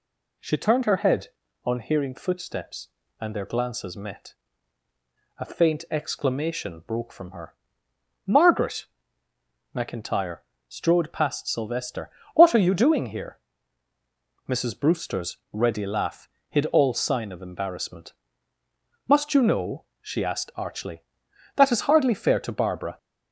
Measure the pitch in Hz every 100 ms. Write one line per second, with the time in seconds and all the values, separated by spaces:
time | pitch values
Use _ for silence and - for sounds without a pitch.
0 | _ _ _ _ - 147 - 254 226 190
1 | 196 113 - _ _ _ - 123 - 151
2 | 139 131 - 180 - 95 - - - _
3 | _ _ 110 104 98 120 123 117 95 90
4 | 104 - - _ _ _ _ _ _ _
5 | _ _ _ - - - 165 151 - 151
6 | - - 135 131 160 - 98 82 - 113
7 | 117 - 92 92 82 _ _ _ _ _
8 | _ _ - 247 349 - 95 - - _
9 | _ _ _ _ _ _ _ 131 120 120
10 | - 104 92 85 _ _ _ - - 175
11 | 156 - 143 - - - 110 120 - -
12 | 82 _ - - 330 226 180 180 269 294
13 | 120 104 85 - _ _ _ _ _ _
14 | _ _ _ _ - 127 123 - 147 175
15 | - 95 87 - _ 107 120 104 98 107
16 | 90 - - _ _ 147 143 - 139 123
17 | - 127 110 87 92 90 98 90 - 85
18 | - _ _ _ _ _ _ _ _ _
19 | - 285 - 277 233 107 92 139 _ _
20 | - 117 90 90 - - 95 - - 82
21 | _ _ _ _ - - 277 233 - 302
22 | 262 202 - 107 - 113 110 87 85 -
23 | _ _ _